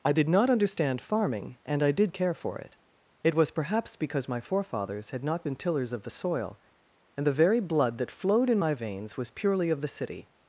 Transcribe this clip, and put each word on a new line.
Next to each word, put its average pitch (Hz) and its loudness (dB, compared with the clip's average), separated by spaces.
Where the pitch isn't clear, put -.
I 147 2
did 147 4
not 196 4
understand 180 2
farming, 123 -2
and 147 0
I 143 4
did 185 2
care 180 0
for 101 -6
it; - -14
it 160 4
was 156 4
perhaps 180 -2
because 147 -4
my 123 -4
forefathers 107 -4
had 127 -6
not 156 -4
been 139 -4
tillers 139 -2
of 110 -6
the 120 -8
soil, 117 -4
and 143 -4
the 147 4
very 170 4
blood 151 2
that 123 -2
flowed 220 2
in 220 4
my 160 2
veins 107 -6
was 123 -4
purely 190 0
of 139 0
the 143 -4
city. - -8